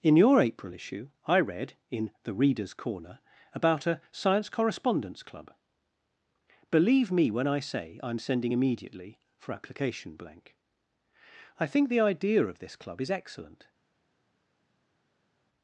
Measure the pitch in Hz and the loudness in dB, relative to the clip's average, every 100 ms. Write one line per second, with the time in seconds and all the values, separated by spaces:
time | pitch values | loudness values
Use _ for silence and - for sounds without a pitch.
0 | 165 156 226 269 120 - 95 - - 101 | 8 8 8 8 4 0 -14 -12 -10 -10
1 | 135 _ - 185 117 87 113 _ _ 117 | -10 _ 0 2 2 -4 -10 _ _ -6
2 | 107 _ - 98 143 113 95 - 127 92 | -6 _ -8 2 2 2 -4 -6 -8 -8
3 | 85 110 _ _ _ - 165 156 170 165 | -12 -20 _ _ _ -2 0 0 -2 -4
4 | _ - 196 202 208 - 226 - 262 185 | _ -2 0 0 -2 -2 -2 -2 -2 -2
5 | 101 82 - 80 76 _ _ _ _ _ | -4 -12 -16 -18 -20 _ _ _ _ _
6 | _ _ _ _ _ _ _ 160 190 269 | _ _ _ _ _ _ _ 2 4 4
7 | 208 180 139 110 143 143 139 117 82 - | 2 2 2 2 0 -2 -4 -8 -8 -10
8 | 123 117 - 123 117 123 131 113 95 92 | -6 -6 -2 -2 0 0 0 -2 -8 -16
9 | 92 113 _ _ - 101 - - 135 - | -16 -20 _ _ -12 -12 -12 -6 -6 -6
10 | 92 78 85 82 - _ _ _ _ _ | -14 -16 -18 -20 -20 _ _ _ _ _
11 | _ _ - - - _ 160 285 277 240 | _ _ -20 -20 -20 _ -2 2 2 4
12 | 214 160 196 214 107 87 92 - - 87 | 2 2 2 2 2 -4 -16 -14 -14 -8
13 | 135 190 - - 80 - _ _ _ _ | -4 -4 -6 -16 -16 -20 _ _ _ _
14 | _ _ _ _ _ _ _ _ _ _ | _ _ _ _ _ _ _ _ _ _
15 | _ _ _ _ _ _ | _ _ _ _ _ _